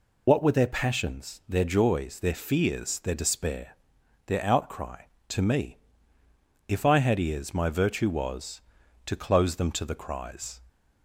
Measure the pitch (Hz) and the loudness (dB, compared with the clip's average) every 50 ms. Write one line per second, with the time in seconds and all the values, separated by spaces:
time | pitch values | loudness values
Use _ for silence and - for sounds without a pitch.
0 | _ _ _ _ _ 123 147 - 151 156 123 135 123 120 - - - 127 123 - | _ _ _ _ _ 4 4 6 4 2 4 4 2 2 0 -2 -2 -2 -2 -2
1 | - 76 65 67 - - - - _ - 92 90 92 85 87 101 110 120 90 71 | -4 -4 -6 -8 -14 -16 -18 -18 _ -2 0 0 0 2 4 4 4 4 2 0
2 | 67 65 - - - 90 82 - - - 139 165 170 101 67 62 58 - - - | -4 -8 -10 -4 -2 -2 -2 -4 -4 -2 0 0 0 0 -2 -4 -6 -8 -8 -6
3 | - 92 85 76 82 - - - - 82 67 64 60 - - _ _ _ _ _ | -4 -6 -4 -2 -2 -4 -4 -2 -4 -6 -6 -6 -10 -16 -20 _ _ _ _ _
4 | _ _ _ _ _ - 95 95 - 101 117 147 - - - - 82 62 62 - | _ _ _ _ _ -4 -4 -2 2 2 2 2 2 -2 -10 -10 -10 -10 -10 -18
5 | - _ _ _ _ _ - 95 95 101 131 143 78 62 - _ _ _ _ _ | -20 _ _ _ _ _ -2 0 2 2 2 0 -2 -4 -10 _ _ _ _ _
6 | _ _ _ _ _ _ _ _ _ _ _ _ _ - 101 - - 143 151 147 | _ _ _ _ _ _ _ _ _ _ _ _ _ -4 -4 2 4 4 4 6
7 | 127 127 110 95 90 78 76 71 71 - - 87 85 82 76 87 95 101 - - | 4 2 2 2 0 -2 -2 -4 -6 -4 -2 0 0 0 2 2 2 2 2 0
8 | 117 104 85 76 65 64 65 64 - - - - _ _ _ _ _ _ _ _ | -2 0 0 -2 -4 -4 -6 -8 -12 -14 -16 -18 _ _ _ _ _ _ _ _
9 | _ - - - - - 98 90 90 90 82 - 90 82 - - 85 82 78 - | _ -8 -8 -6 0 4 6 6 6 4 2 0 -2 -2 -2 -4 -6 -6 -8 -10
10 | - - 71 65 64 60 60 - - - - - - - _ _ _ _ _ _ | -8 -10 -8 -8 -8 -12 -12 -12 -14 -14 -14 -18 -20 -20 _ _ _ _ _ _